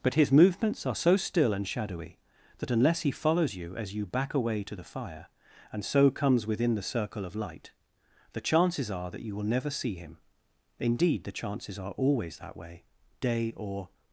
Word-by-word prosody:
But 130 - +2
his 150 -3 +5
movements 185 +9 +6
are - - -1
so 175 +1 +5
still 170 - +2
and 100 0 -3
shadowy 90 -7 -6 0.4
that - - -5
unless 150 +9 +4
he 145 - +1
follows 155 - +1
you 90 0 -9
as 105 -4 -6
you 105 0 -3
back 130 +9 -3
away 115 -7 0
to 105 - -9
the 90 -4 -10
fire, - - -10 0.4
and 105 -2 -6
so 140 +2 +6
comes 130 -6 +2
within 115 +2 +1
the 105 - -4
circle 105 -2 -3
of 90 +2 -11
light, 110 0 -7 0.6
the - - -5
chances 160 -7 +2
are 90 -1 -5
that - - -10
you 105 -3 -7
will 105 - -5
never 125 +7 0
see 120 -7 -3
him. 85 -4 -14 0.6
Indeed 120 +8 +1
the 100 - -6
chances 100 0 -7
are 95 +1 -6
always 125 - 0
that - - -13
way, 85 0 -14 0.4
day 115 -2 0
or 100 -3 -7
115 Hz, 195 wpm, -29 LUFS, 100-140 Hz, 0.6 s, movements